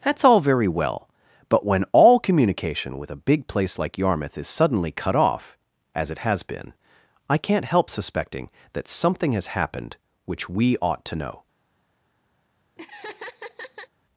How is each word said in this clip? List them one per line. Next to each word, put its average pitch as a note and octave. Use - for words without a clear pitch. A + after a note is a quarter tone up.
"That's -
all A#3+
very C3+
well. D#2
But -
when F#2+
all A#3
communication F#2
with C#2+
a C#2+
big D3
place F#2+
like D#2+
Yarmouth F2
is D2
suddenly A2
cut G2
off, G#2
as D2+
it D#2
has G#2
been, -
I C#3+
can't G3+
help E3+
suspecting -
that C#2+
something F3
has G2
happened C#2
which F2
we A2+
ought F2
to E2+
know." B1+